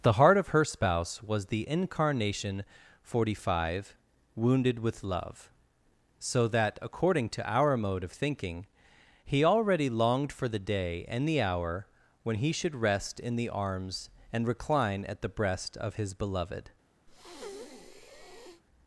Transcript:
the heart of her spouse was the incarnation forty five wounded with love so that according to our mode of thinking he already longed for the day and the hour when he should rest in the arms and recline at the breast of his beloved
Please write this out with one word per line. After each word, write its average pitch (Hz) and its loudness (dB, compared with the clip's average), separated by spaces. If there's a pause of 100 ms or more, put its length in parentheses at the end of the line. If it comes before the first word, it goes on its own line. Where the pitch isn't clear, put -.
the 123 6
heart 151 8
of 190 0
her 156 4
spouse 85 -2
was 104 -4
the 110 -2
incarnation 127 -2 (400)
forty 107 0
five 85 -2 (420)
wounded 123 2
with 113 -4
love - -6 (680)
so 120 0
that 110 0
according 151 0
to - -6
our 131 4
mode 95 0
of 90 -8
thinking 95 -4 (600)
he 139 2
already 185 4
longed 120 2
for - -4
the 110 -2
day 92 -2
and 131 -2
the 156 2
hour 87 -2 (340)
when 113 -2
he 147 0
should 156 -4
rest 104 0
in 120 -4
the 117 -2
arms 95 -4 (220)
and 117 0
recline 117 0
at - -8
the - -4
breast 92 -4
of 110 -6
his 98 -4
beloved 95 -6 (2250)